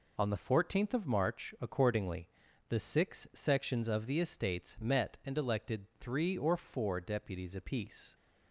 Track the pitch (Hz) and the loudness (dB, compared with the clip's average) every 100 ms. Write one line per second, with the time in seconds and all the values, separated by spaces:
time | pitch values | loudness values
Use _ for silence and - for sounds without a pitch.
0 | _ - 104 104 - 131 160 190 208 247 | _ -2 0 0 4 4 4 0 0 0
1 | 170 107 95 - - - 120 - 127 110 | 0 2 2 -2 -12 -8 -6 4 4 4
2 | 92 85 85 _ - _ _ 110 - 151 | 0 -4 -8 _ -20 _ _ -2 2 0
3 | 190 - - - - 139 - 120 113 110 | 0 -4 -10 -4 0 2 2 0 2 0
4 | 113 147 170 - 104 90 - - 113 135 | 0 -2 -2 0 0 0 -6 -6 0 2
5 | 104 - 139 135 123 110 - 113 98 _ | 0 -6 -4 -2 0 -2 -2 -6 -6 _
6 | - 135 175 190 151 175 - - 104 90 | -4 -2 0 0 0 0 -2 -2 0 0
7 | 90 104 - 92 90 95 - 127 98 - | -2 -4 -4 -6 -6 -8 -4 -4 -4 -10
8 | - - _ _ _ | -14 -18 _ _ _